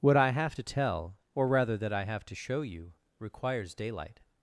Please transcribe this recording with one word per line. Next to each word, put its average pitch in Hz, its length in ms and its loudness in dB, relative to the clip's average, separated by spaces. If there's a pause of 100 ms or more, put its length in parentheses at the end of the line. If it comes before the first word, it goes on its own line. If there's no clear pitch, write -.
What 143 160 8
I 131 140 6
have 147 240 -2
to 127 100 -10
tell 92 540 -2 (180)
or 131 120 2
rather, 123 300 4
that 104 160 -2
I 101 120 -2
have 107 200 -6
to - 100 -12
show 135 280 -4
you, 85 300 -10 (260)
requires 110 560 -6
daylight." 104 460 -8 (220)